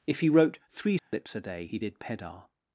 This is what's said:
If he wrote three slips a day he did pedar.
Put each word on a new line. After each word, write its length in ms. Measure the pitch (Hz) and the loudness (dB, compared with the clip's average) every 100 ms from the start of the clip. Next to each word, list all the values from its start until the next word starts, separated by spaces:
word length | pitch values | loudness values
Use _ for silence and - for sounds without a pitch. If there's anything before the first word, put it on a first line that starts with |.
| - | -4
If 140 | - | 0
he 80 | 160 | 6
wrote 280 | 156 160 - _ | 6 6 2 _
three 260 | - 208 190 | -4 0 0
slips 400 | _ - - - | _ -8 -6 -10
a 60 | |
day 240 | 101 87 | -8 -10
he 160 | 85 107 | -8 -6
did 220 | 107 - | -6 -8
pedar. 420 | - 110 87 90 - _ _ | -10 -8 -8 -14 -20 _ _